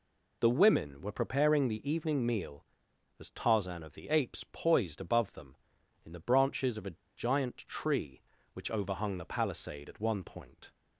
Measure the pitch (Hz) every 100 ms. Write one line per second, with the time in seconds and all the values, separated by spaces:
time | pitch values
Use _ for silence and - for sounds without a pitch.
0 | _ _ _ _ 117 123 214 131 76 69
1 | 92 - 120 135 151 151 131 110 139 160
2 | 160 147 120 113 78 73 _ _ _ _
3 | _ _ 82 - 123 113 90 85 80 -
4 | - 156 127 - - - 165 156 90 -
5 | 90 117 110 - 69 67 _ _ _ _
6 | - 85 - 131 135 - 131 110 95 87
7 | _ - 117 143 127 - - - 156 139
8 | 73 65 _ _ _ - - 110 95 95
9 | 104 92 82 - 107 87 - 73 73 -
10 | 110 104 85 85 64 - - _ _